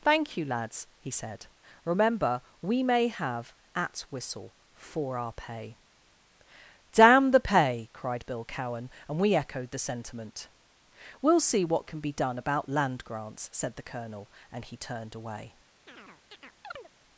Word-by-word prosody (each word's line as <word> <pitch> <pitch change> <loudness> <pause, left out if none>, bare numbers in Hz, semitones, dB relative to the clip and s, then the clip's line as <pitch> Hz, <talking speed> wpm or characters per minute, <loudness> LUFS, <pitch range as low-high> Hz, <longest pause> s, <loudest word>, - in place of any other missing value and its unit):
"Thank 300 0 +3
you, 170 - -3
lads," 120 -4 -4
he - - -11
said; - - -5 0.4
"remember, 180 - +2 0.2
we 230 +9 0
may 240 -2 +3
have 125 - -6 0.2
at - - -3
whistle - - -7 0.2
for 135 -5 -7
our 120 -1 -6
pay." 110 -1 -13 1.2
"Damn 255 +4 +10
the 265 -1 +8
pay!" 130 - +3
cried 125 -2 -6
Bill 115 -3 -8
Cowan, 120 -1 -7 0.2
and 150 +3 -4
we 205 +1 +4
echoed 130 -4 -3
the 135 - -8
sentiment. 120 -3 -6 0.7
"We'll 325 +4 +6
see 215 - +5
what 165 0 -1
can 155 - -10
be 150 -1 -5
done 125 -3 -2
about 145 +2 -2
land 135 -3 -2
grants," 110 -1 -8
said - - -3
the - - -12
Colonel, 110 -4 -12 0.2
and 120 -2 -11
he 120 - -15
turned 115 -2 -10
away. 110 -1 -12
130 Hz, 145 wpm, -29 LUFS, 115-190 Hz, 1.2 s, Damn